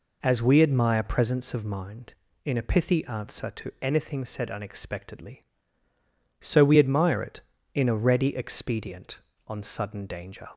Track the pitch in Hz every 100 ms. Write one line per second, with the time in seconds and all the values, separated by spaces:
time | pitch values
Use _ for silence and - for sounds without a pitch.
0 | _ _ 127 120 117 143 156 131 117 113
1 | 110 - 113 127 - 120 104 98 92 110
2 | 123 _ _ _ - 117 - 180 - 170
3 | - 110 104 - 113 - - _ 131 151
4 | - 139 127 - 110 104 101 - - 101
5 | - - 80 - _ _ _ _ _ _
6 | _ _ _ _ - 151 143 151 131 139
7 | 170 104 98 - _ _ _ 143 123 110
8 | 120 127 131 - - - - 113 107 90
9 | - - _ _ - 107 104 - 101 104
10 | 98 90 90 95 -